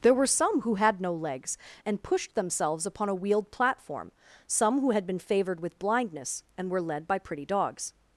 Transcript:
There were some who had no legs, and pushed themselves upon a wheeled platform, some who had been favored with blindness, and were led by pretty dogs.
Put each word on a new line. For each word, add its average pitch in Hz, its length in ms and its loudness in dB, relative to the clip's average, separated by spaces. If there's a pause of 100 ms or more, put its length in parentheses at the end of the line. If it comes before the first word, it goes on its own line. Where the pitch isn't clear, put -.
There 240 120 8
were 262 140 4
some 339 340 2
who 220 160 0
had 208 240 2
no 180 140 -2
legs, 151 440 -6 (260)
and 208 200 -2
pushed - 320 -2
themselves 165 500 -2
upon 202 240 -2
a 196 60 0
wheeled 202 360 0
platform, 135 600 -2 (340)
some 254 360 2
who 262 100 4
had 202 160 0
been 190 120 -2
favored 190 400 0
with 170 200 -8
blindness, 196 640 -2 (120)
and 185 140 -6
were 185 120 0
led 160 260 -4
by 196 100 0
pretty 143 280 -8
dogs. 185 480 -2 (220)